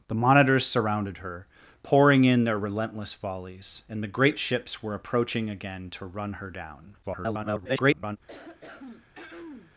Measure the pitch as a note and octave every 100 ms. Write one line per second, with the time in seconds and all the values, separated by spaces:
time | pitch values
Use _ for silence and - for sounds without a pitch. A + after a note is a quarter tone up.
0 | _ A2 A#2+ C#3 C3+ C3+ - - A2 G#2
1 | G2+ F2+ F#2 F2 - _ - _ - C#3+
2 | C#3+ C3+ B2+ B2 A#2 G#2 G2+ G#2 A2+ G#2+
3 | G2+ - G2+ F#2 F#2 F#2 - - - A2
4 | G#2 G2+ C#3 D3+ - B2 - - G#2+ G2+
5 | - B2 A#2 A#2 A2 G2+ G2+ F#2 F#2 -
6 | F#2+ F#2+ G#2 F#2+ G2 F2+ E2 C#2+ - -
7 | - F#2 G#2 G#2+ G#2 G#2+ - C3+ C3+ -
8 | G#2 G#2 - - D#4+ - - - C4+ A3+
9 | _ - F4 E4+ E4+ B3+ D#3+